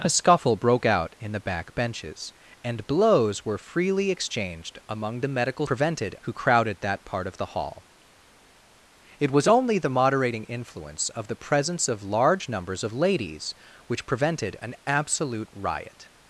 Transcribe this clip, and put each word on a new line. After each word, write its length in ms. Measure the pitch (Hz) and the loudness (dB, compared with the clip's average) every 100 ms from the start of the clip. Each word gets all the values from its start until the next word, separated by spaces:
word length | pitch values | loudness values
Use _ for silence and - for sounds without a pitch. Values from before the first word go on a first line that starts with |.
A 60 | 175 | 2
scuffle 460 | - - 175 127 | 4 6 6 4
broke 300 | 104 120 123 | 4 4 4
out 300 | 117 98 82 - | 4 2 0 -6
in 120 | 107 | -8
the 80 | 104 | -6
back 360 | - 87 - | -4 -6 -6
benches, 580 | - 120 113 78 - - - - - | -4 -4 -6 -12 -12 -16 -18 -20 -10
and 240 | 120 117 - | -8 -6 -2
blows 580 | 151 220 180 107 98 | 2 6 6 4 0
were 140 | 113 101 | -4 -6
freely 500 | - 170 185 190 196 | -4 -2 0 0 0
exchanged 720 | 180 - - 92 82 - - - | -2 -4 -4 -6 -8 -14 -16 -10
among 320 | 110 107 120 | -6 -4 -4
the 60 | 135 | -2
medical 400 | 131 123 - | 0 -2 -2
prevented 500 | 147 123 151 160 98 - | -2 0 0 0 -6 -6
who 100 | - | -10
crowded 500 | - - 120 110 98 | -2 4 4 4 -2
that 220 | 101 98 | -4 -4
part 220 | - 98 92 | -4 -6 -6
of 120 | - | -6
the 140 | 98 | -6
hall. 360 | 90 71 - - _ _ _ _ - _ _ _ _ _ _ - - | -4 -6 -10 -20 _ _ _ _ -20 _ _ _ _ _ _ -20 -2
It 140 | 143 | 4
was 160 | 139 143 | 4 6
only 320 | 233 254 208 | 6 6 0
the 100 | 151 | 2
moderating 540 | 127 131 135 127 113 | 4 4 4 0 -2
influence 640 | - 120 117 - 76 78 - | -8 -10 -10 -12 -12 -6 -6
of 160 | - 104 | -6 -8
the 80 | |
presence 540 | 113 - 147 147 175 - | -10 0 0 0 -2 -2
of 160 | 107 | -2
large 440 | 98 107 139 190 - | -2 2 4 2 -2
numbers 360 | 104 90 92 | -6 -4 -6
of 80 | 110 | -4
ladies 640 | 120 180 196 92 78 - - - - - | 0 0 0 -4 -8 -12 -14 -20 -20 -8
which 180 | 117 - | -6 -4
prevented 500 | 120 147 165 101 - | 0 0 0 -6 -6
an 140 | 110 - - | -12 -8 -2
absolute 600 | 143 147 - 147 113 110 | -2 0 -4 -2 -4 -8
riot. 560 | 101 95 73 - - - _ | -4 -4 -4 -8 -18 -20 _